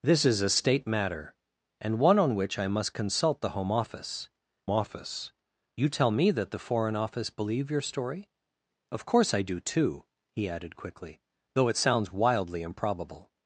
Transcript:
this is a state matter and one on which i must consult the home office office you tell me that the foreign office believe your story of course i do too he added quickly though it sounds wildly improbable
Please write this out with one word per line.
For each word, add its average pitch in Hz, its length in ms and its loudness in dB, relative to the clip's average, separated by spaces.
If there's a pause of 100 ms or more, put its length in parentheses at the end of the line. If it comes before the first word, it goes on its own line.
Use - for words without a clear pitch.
this 151 220 4
is 113 160 4
a 98 80 2
state - 380 2
matter 95 480 -2 (440)
and 110 200 -2
one 175 180 6
on 151 180 4
which 98 220 -2
i 98 100 -2
must 101 260 -2
consult 127 480 0
the 104 80 -2
home 95 220 -2
office - 580 -4 (420)
office - 640 -4 (440)
you 139 120 2
tell 131 220 2
me 160 220 4
that 104 180 -2
the 101 80 -6
foreign 110 380 -2
office 110 340 -4
believe 117 400 -4
your 147 100 0
story 139 480 -6 (600)
of - 140 -8
course 240 300 4
i 101 80 0
do 90 180 -4
too 101 440 -2 (300)
he 101 140 -2
added 85 280 -8
quickly 85 440 -14 (340)
though 131 140 4
it 113 80 0
sounds 113 360 2
wildly 95 500 0
improbable 85 680 -6 (160)